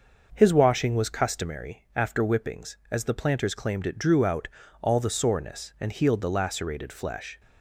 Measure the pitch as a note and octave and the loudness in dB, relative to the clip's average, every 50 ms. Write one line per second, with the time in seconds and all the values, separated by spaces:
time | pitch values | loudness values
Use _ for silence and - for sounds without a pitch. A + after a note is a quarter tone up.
0 | _ _ - _ _ _ - - G#3 G3 E3+ D3+ C3+ B2+ A#2+ - - A#2+ A#2 A2+ | _ _ -20 _ _ _ 6 6 6 8 8 8 8 6 4 2 0 0 0 0
1 | A2 - - - C3+ A#2 - - F2+ E2 D2+ C2+ A#1+ C#2 F2+ - _ _ _ B2 | -2 -2 -2 -2 -2 -2 -2 -6 -6 -8 -8 -10 -10 -12 -12 -14 _ _ _ -2
2 | A#2 - - - A2 G#2+ A#2 A2 - - - - - - - _ _ - - A#2 | -2 0 0 0 2 2 2 0 0 -6 -10 -10 -14 -16 -16 _ _ -6 -6 -4
3 | - - B2 - - D3 C#3+ B2+ - G2+ - - - A2+ G2+ G2 F#2 F2+ - A2 | -2 -4 -4 -2 0 0 0 0 -2 -4 -4 -4 -4 -4 -4 -2 -4 -4 -6 -2
4 | - D#3 E3+ D3 A#2 G2 E2+ D#2+ - - - - - - - - - A2 A#2 A#2+ | 2 2 4 4 4 2 0 -2 -6 -10 -18 -20 -20 -20 -18 -6 -2 0 2 2
5 | A#2+ A2 - - - B2 G#2 E2 C#2 - - - - - _ _ - A2 - - | 0 0 -2 0 0 0 0 0 -4 -8 -12 -14 -16 -16 _ _ -8 -8 -2 0
6 | D3+ C#3+ A#2+ G2+ G2 F2+ F#2+ G2 F#2+ F#2 - - E2+ E2 D2 C#2+ - - - - | 2 2 2 2 0 -2 0 -2 -2 -2 -4 -6 -6 -4 -4 -6 -6 -8 -8 -8
7 | - E2 A1+ G#1+ - - - - - - _ _ | -8 -6 -6 -8 -10 -14 -16 -18 -20 -20 _ _